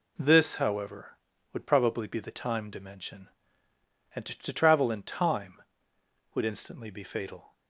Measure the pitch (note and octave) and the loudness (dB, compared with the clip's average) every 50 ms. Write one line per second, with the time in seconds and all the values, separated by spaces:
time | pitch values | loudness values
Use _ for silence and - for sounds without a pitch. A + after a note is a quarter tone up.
0 | _ _ _ - C3+ C#3 D#3+ D#3+ D#3 - - - C#3+ A2 G2+ G#2 G2+ G#2 G#2 G2+ | _ _ _ -2 4 8 8 8 8 6 0 0 0 0 0 -2 -4 -8 -10 -14
1 | - - - _ _ _ _ _ _ _ - - - - D3 C3+ B2 A#2+ A#2 B2 | -16 -18 -20 _ _ _ _ _ _ _ -10 -10 2 4 4 6 6 4 2 0
2 | A2 G2+ - A2+ G2+ A2 - - - B2 A#2 A2 G#2+ G#2+ G2+ G2+ F#2+ F#2+ G2+ F#2+ | -6 -2 -4 -6 -6 -6 -10 -6 -4 -2 -2 -2 -4 -6 -10 -12 -12 -12 -12 -12
3 | - - G2+ G2 F#2+ - _ _ _ _ _ _ _ _ _ _ _ _ _ _ | -12 -12 -12 -14 -20 -20 _ _ _ _ _ _ _ _ _ _ _ _ _ _
4 | _ _ - B2 A2 - - _ - - C3 - E3 D#3+ D#3+ C#3+ C#3 A#2 A2 G#2 | _ _ -10 -6 -6 -6 -8 _ -6 -6 -2 4 6 6 6 6 4 0 -2 -4
5 | F#2+ - - - F3+ E3+ C#3+ G#2 G2 F#2 - - - _ _ _ _ _ _ _ | -6 -10 -2 0 0 0 0 -2 -4 -10 -18 -20 -20 _ _ _ _ _ _ _
6 | _ _ _ _ _ _ _ C3 G#2+ A2 G#2+ - - - - C3 A#2 G#2+ F#2 G2+ | _ _ _ _ _ _ _ -2 -2 -2 -2 -4 -8 -8 -10 -12 -12 -12 -12 -12
7 | F#2+ - - A2+ G2 F#2+ F#2 F2 - - _ _ _ | -14 -8 -6 -6 -6 -6 -10 -14 -18 -20 _ _ _